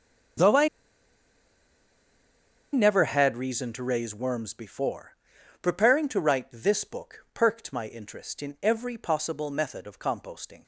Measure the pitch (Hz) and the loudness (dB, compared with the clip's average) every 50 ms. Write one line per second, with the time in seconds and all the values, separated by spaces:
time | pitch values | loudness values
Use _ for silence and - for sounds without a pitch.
0 | _ _ _ _ _ _ _ - 170 202 226 277 302 311 _ _ _ _ _ _ | _ _ _ _ _ _ _ 4 4 6 6 6 4 2 _ _ _ _ _ _
1 | _ _ _ _ _ _ _ _ _ _ _ _ _ _ _ _ _ _ _ _ | _ _ _ _ _ _ _ _ _ _ _ _ _ _ _ _ _ _ _ _
2 | _ _ _ _ _ _ _ _ _ _ _ _ _ _ - 262 208 208 190 196 | _ _ _ _ _ _ _ _ _ _ _ _ _ _ 2 4 4 6 6 4
3 | 165 - 117 143 139 135 117 120 127 131 123 - 127 120 113 - 127 123 123 120 | 2 4 4 4 4 4 2 -2 -6 -4 -4 -4 -6 -6 -6 -6 -2 -2 0 0
4 | 120 113 101 101 123 131 123 117 113 104 - - 113 - - - 139 127 92 - | -2 -4 -6 -6 -4 -4 -2 -4 -6 -8 -10 -14 -14 -14 -6 -2 -2 -2 -2 -6
5 | - - _ _ _ _ _ - - - _ _ - 180 - - 208 240 262 311 | -14 -20 _ _ _ _ _ -20 -20 -20 _ _ -4 -4 0 4 4 4 4 4
6 | 311 269 - 202 156 151 139 131 123 _ - 113 113 196 214 - - _ - 95 | 0 0 -2 2 2 2 2 2 -2 _ -20 -2 0 0 0 0 -4 _ -10 -10
7 | 80 _ - - _ _ _ - 233 226 226 - _ - - 123 110 113 117 117 | -10 _ -18 -20 _ _ _ 2 2 2 2 -2 _ -8 -6 -6 -6 -6 -10 -12
8 | 107 - - 95 - - - - 147 143 143 _ - 208 233 220 240 247 240 226 | -14 -12 -14 -14 -12 -12 -12 -10 -10 -12 -10 _ 0 0 0 0 -4 -10 -10 -8
9 | - - 156 151 - - 151 139 151 147 143 147 156 - - 98 85 104 - _ | -4 -4 -2 -2 -2 -6 -6 -6 -6 -4 -2 -2 -4 -4 -4 -12 -12 -14 -16 _
10 | - 143 120 101 - 95 85 - - _ 92 82 _ | -4 -4 -4 -4 -8 -14 -12 -12 -14 _ -18 -20 _